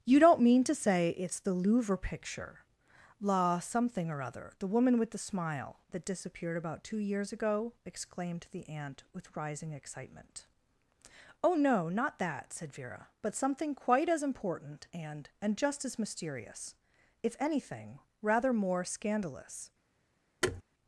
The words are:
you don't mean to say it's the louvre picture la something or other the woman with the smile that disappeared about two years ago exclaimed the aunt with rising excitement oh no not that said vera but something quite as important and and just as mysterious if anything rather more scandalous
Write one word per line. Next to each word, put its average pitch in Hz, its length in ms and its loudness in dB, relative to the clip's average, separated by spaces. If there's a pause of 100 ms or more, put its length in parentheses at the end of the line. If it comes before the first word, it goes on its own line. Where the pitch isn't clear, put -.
you 262 160 6
don't 330 220 10
mean 240 220 8
to 311 100 4
say 180 380 2
it's - 280 -6
the 196 140 -2
louvre 202 440 2
picture - 680 -10 (540)
la 185 400 4
something 220 500 -2
or 143 140 -4
other - 340 -10
the - 80 -6
woman 240 320 4
with 226 140 2
the 202 80 -10
smile 151 580 -4 (140)
that 175 140 -8
disappeared 175 520 -6
about 165 260 -6
two - 140 -8
years 202 340 -2
ago 214 420 -2 (120)
exclaimed 175 640 -8
the - 180 -12
aunt 147 360 -10 (100)
with - 220 -16
rising 151 380 -6
excitement - 760 -16 (960)
oh 339 100 4
no 269 340 4
not 226 300 -2
that 160 340 -4
said 151 220 -12
vera 120 360 -12 (120)
but 214 140 -4
something 277 400 -2
quite 277 340 2
as 320 140 2
important 165 680 -4
and 151 380 -10 (100)
and 208 160 0
just 285 300 -2
as 247 140 -6
mysterious 147 760 -8 (480)
if 226 180 -2
anything 143 600 -4 (240)
rather 233 300 4
more 185 300 2
scandalous 208 880 -6 (1200)